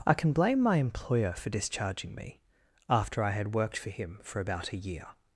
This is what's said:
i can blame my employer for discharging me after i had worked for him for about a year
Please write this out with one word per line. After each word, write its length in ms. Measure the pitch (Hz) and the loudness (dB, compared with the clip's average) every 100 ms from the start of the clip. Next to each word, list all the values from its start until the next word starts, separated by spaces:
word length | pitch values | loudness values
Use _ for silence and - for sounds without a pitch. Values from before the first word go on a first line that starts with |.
i 80 | - | 4
can 200 | 151 160 | 4 4
blame 260 | 147 196 269 | 4 4 4
my 180 | 240 170 | 4 4
employer 560 | 127 - - 120 98 | 2 -2 0 2 2
for 160 | - - | -2 -4
discharging 640 | 104 - - 98 95 - | -4 -4 -4 -4 -4 -8
me 240 | 101 - - _ _ _ _ - | -10 -12 -14 _ _ _ _ 2
after 340 | 117 101 - | 2 2 0
i 80 | 104 | 0
had 220 | 101 104 | 0 0
worked 240 | 110 107 - | 0 0 -4
for 120 | 104 | -8
him 300 | 95 90 98 | -8 -8 -10
for 160 | - - | -8 -4
about 320 | 98 87 - | -2 -4 -4
a 40 | 98 | -6
year 300 | 95 80 - - _ | -6 -8 -10 -20 _